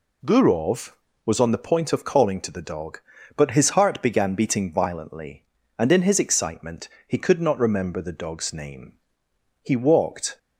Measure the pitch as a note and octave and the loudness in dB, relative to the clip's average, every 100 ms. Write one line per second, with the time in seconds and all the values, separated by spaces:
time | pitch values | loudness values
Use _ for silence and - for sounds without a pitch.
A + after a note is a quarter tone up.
0 | _ _ C3 A#3 F3 E2+ D#2+ A#2+ - _ | _ _ 2 4 4 2 -2 -4 -8 _
1 | _ _ - G#2+ A#2 A2+ - E3 D#3 C3+ | _ _ -2 2 2 0 0 -2 0 -4
2 | - C#3+ G#2+ F#2+ - F2+ D#2 D#2 D#2+ - | 0 2 2 0 -8 -10 -10 -10 -10 -14
3 | _ - - - C#3+ A#2+ - - G3+ - | _ -20 -14 0 2 4 4 4 2 2
4 | B2 G#2+ G2 F#2+ A2 G#2 F#2+ E2+ F2+ E2+ | 0 0 0 0 0 0 -2 -2 -2 -4
5 | D#2 D#2+ D2+ C#2 _ _ _ - B2 F3+ | -12 -12 -14 -16 _ _ _ -2 2 4
6 | F#3 G3+ - - E2+ E2 E2 E2+ - - | 4 0 0 -2 -2 -8 -12 -12 -16 -20
7 | _ - - E3 E3 B2+ A#2 G#2 F#2 F2+ | _ -4 2 2 2 2 2 2 -2 -4
8 | F2 D#2+ E2+ E2 - D#2+ C#2+ C2+ A#1+ _ | -8 -8 -8 -6 -8 -8 -10 -12 -18 _
9 | _ _ _ _ _ _ - A#2+ C3 D#3 | _ _ _ _ _ _ -2 0 4 4
10 | E2 - - - _ | 2 -6 -10 -10 _